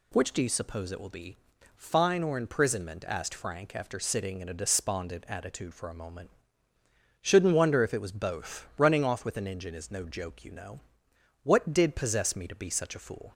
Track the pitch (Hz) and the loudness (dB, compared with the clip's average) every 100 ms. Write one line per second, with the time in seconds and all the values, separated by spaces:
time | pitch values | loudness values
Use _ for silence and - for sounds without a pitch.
0 | _ 233 254 - 123 - - - 90 92 | _ 2 2 0 0 -2 -4 -6 -6 -8
1 | 95 92 87 - _ _ - _ - 160 | -10 -12 -14 -18 _ _ -20 _ 0 4
2 | 175 180 160 135 117 - 139 113 87 82 | 4 2 -2 -2 -4 2 2 2 -6 -10
3 | - 101 - - - 85 98 107 - 95 | -6 -4 -4 -6 -8 -8 -8 -10 -8 -6
4 | - 117 95 95 87 87 101 - - 95 | -2 -2 -2 -6 -8 -4 0 0 2 -2
5 | 90 85 - 98 90 - 90 - 87 82 | -4 -8 -8 -8 -8 -10 -12 -10 -12 -10
6 | 82 85 87 _ _ _ _ _ _ _ | -12 -12 -16 _ _ _ _ _ _ _
7 | _ _ - 196 185 160 160 143 110 113 | _ _ 6 8 10 6 6 4 2 0
8 | 101 98 101 82 - - - - 147 156 | -6 -4 -4 -4 -10 -14 -14 4 6 6
9 | 135 123 113 110 98 92 92 80 - 98 | 2 0 -4 -4 -6 -6 -8 -10 -8 -8
10 | 85 87 85 - - 101 101 117 _ _ | -8 -8 -8 -10 -16 -14 -14 -16 _ _
11 | _ _ _ _ 135 214 - 156 165 - | _ _ _ _ 2 4 4 4 2 2
12 | 120 104 92 98 87 87 90 - - - | 0 0 0 -4 -8 -10 -6 -6 -6 -12
13 | - - 101 | -12 -14 -12